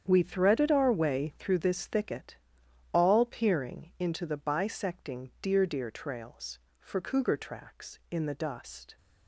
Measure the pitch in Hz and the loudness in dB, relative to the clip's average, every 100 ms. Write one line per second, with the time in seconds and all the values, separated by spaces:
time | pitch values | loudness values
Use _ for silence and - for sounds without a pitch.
0 | - 185 170 185 190 226 294 285 269 190 | 4 4 4 2 4 4 4 4 4 2
1 | 156 135 151 - - 180 180 180 - 208 | 2 0 -2 -6 -2 2 2 -2 -2 -4
2 | - 127 - - _ _ _ _ _ 170 | -2 -8 -10 -20 _ _ _ _ _ 2
3 | 180 214 240 - 220 165 123 - 151 _ | 6 4 2 0 2 2 -2 -10 -16 _
4 | 180 165 160 147 147 151 208 - 190 - | -4 -2 -4 -4 -2 -2 -2 -4 -6 -6
5 | - 127 127 _ 190 196 185 139 120 - | -10 -10 -10 _ 0 2 2 0 -4 -8
6 | 147 123 117 - - - _ _ - 185 | -8 -8 -10 -14 -16 -16 _ _ -8 -6
7 | - 269 247 143 - 113 - _ - - | -2 -2 0 -2 -4 -12 -12 _ -18 -18
8 | _ 170 151 143 156 120 - - - - | _ -4 -2 -2 -6 -6 -12 -18 -20 -20
9 | _ _ | _ _